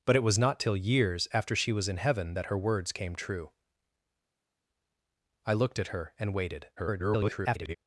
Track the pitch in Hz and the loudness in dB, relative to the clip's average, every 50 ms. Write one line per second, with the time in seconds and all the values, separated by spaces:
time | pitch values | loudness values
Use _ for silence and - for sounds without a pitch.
0 | _ - 127 135 117 110 98 107 123 131 139 - - 117 104 98 92 107 127 135 | _ 4 4 4 4 4 4 4 4 4 2 2 0 0 0 0 0 2 4 4
1 | 113 92 87 87 - - - 113 - - 117 - - 127 110 104 92 101 95 90 | 4 2 2 -2 -4 -2 -2 -2 0 0 -2 -2 0 0 0 0 0 -2 -2 0
2 | - 143 135 104 87 85 85 92 90 - 101 98 92 110 110 101 90 - - - | 0 0 0 0 -2 -4 -4 -6 -4 -2 -2 0 0 0 0 0 -2 -6 -8 -6
3 | 101 87 87 - - - 101 90 80 - _ _ _ _ _ _ _ _ _ _ | -6 -6 -6 -8 -6 -6 -6 -6 -6 -10 _ _ _ _ _ _ _ _ _ _
4 | _ _ _ _ _ _ _ _ _ _ _ _ _ _ _ _ _ _ _ _ | _ _ _ _ _ _ _ _ _ _ _ _ _ _ _ _ _ _ _ _
5 | _ _ _ _ _ _ _ _ _ 113 110 107 127 123 - - 95 - - 90 | _ _ _ _ _ _ _ _ _ 0 2 4 2 2 2 -4 -4 -2 -4 -6
6 | 80 - _ - 107 101 98 98 92 85 - 73 - - _ - 90 92 104 92 | -6 -8 _ -4 -4 -2 0 0 -2 -2 -4 -8 -12 -16 _ -4 -2 -2 -2 0
7 | 92 101 107 110 101 107 - - 95 107 117 - 104 95 87 _ _ | 0 2 2 2 2 0 0 0 -2 0 0 -2 -4 -6 -8 _ _